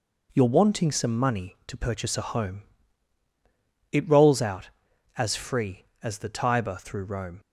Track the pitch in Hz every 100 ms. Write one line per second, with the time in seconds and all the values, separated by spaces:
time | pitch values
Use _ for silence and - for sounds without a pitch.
0 | _ _ _ - 123 135 214 208 160 -
1 | 123 113 135 104 92 _ - - 123 110
2 | - - - 123 101 98 - _ _ _
3 | _ _ _ _ _ _ _ _ _ 151
4 | 170 143 151 127 113 92 - _ _ _
5 | _ - 110 - - 127 104 95 _ _
6 | 120 98 107 - 123 120 104 92 - 104
7 | 95 98 92 90 _